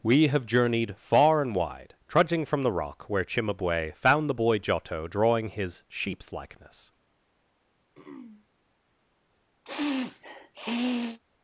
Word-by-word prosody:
we 135 +8 +6
have 145 -3 0
journeyed 115 -2 +1
far 155 +7 +5
and 125 -7 -3
wide, 90 - -5
trudging 165 -2 +3
from 145 -1 -2
the 125 - +2
rock - - -6
where - - -1
Cimabue 90 -8 -2
found 145 - +4
the 135 - 0
boy 115 -3 +2
Giotto 80 -4 -3
drawing 110 +4 +1
his 95 -3 -7
sheep's - - -6
likeness. - - -15
115 Hz, 105 wpm, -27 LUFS, 100-140 Hz, -, we